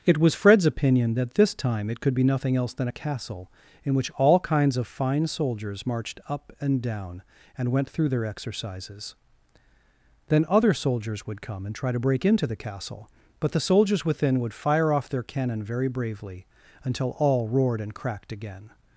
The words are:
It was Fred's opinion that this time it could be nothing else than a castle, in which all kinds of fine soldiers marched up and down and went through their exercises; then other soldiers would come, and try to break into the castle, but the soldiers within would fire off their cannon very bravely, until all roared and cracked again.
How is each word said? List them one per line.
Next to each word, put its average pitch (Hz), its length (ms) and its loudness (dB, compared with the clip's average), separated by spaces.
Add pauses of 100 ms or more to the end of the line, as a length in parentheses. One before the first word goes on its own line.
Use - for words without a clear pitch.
It 160 140 4
was 160 160 6
Fred's 202 320 6
opinion 127 480 4
that 123 220 -2
this 208 180 4
time 107 360 -2
it 113 100 -6
could 135 160 0
be 131 80 2
nothing 131 320 2
else 127 180 -2
than 127 140 -2
a 120 60 -2
castle, 113 600 -8 (320)
in 139 120 0
which 131 220 0
all 151 220 6
kinds 143 380 2
of 123 100 -4
fine 139 400 -2
soldiers 110 600 -6
marched 117 420 -6
up - 320 -8
and 139 200 0
down 98 400 -6 (360)
and 123 160 -2
went 135 160 0
through 160 180 0
their 123 180 0
exercises; 101 920 -10 (1120)
then 156 180 4
other 208 260 4
soldiers 113 540 -2
would 107 140 -8
come, 95 240 -10
and 104 100 -8
try 127 160 -4
to 120 80 -2
break 131 260 0
into 208 220 2
the 110 100 -6
castle, 101 540 -12 (300)
but 151 140 0
the 165 60 0
soldiers 196 460 2
within 139 340 2
would 117 140 -4
fire 151 400 0
off 139 160 -2
their 127 140 -4
cannon 117 400 -4
very 120 240 -2
bravely, 110 580 -8 (380)
until 127 340 -4
all 131 300 2
roared 120 340 2
and 104 140 -8
cracked - 360 -8
again. 104 380 -12 (260)